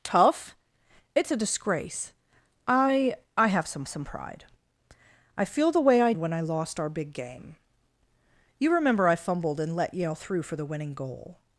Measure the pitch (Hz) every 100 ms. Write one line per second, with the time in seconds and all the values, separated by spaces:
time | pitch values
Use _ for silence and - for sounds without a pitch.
0 | - 180 214 - - - _ _ _ _
1 | _ - - 262 214 - - 165 - -
2 | - _ _ _ _ _ - 254 269 269
3 | 262 - _ - 220 185 160 143 139 147
4 | 143 - 67 - - _ _ _ _ _
5 | _ _ _ - 202 - 311 330 277 247
6 | 240 214 165 165 165 160 160 - 151 156
7 | 147 143 123 127 - 156 _ _ _ _
8 | _ _ _ _ _ _ 294 339 285 220
9 | 180 170 - 180 165 147 156 165 160 185
10 | 170 156 - 185 - 156 147 151 147 139
11 | 131 - - 175 _